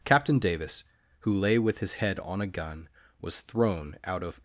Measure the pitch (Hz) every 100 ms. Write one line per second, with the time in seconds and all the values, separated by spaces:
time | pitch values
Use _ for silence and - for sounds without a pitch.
0 | - 143 - 139 98 82 78 - - _
1 | _ _ - 101 101 113 110 - 101 -
2 | 104 92 - 95 101 90 80 78 80 _
3 | - _ 85 - - 113 113 85 73 87
4 | - 90 87 -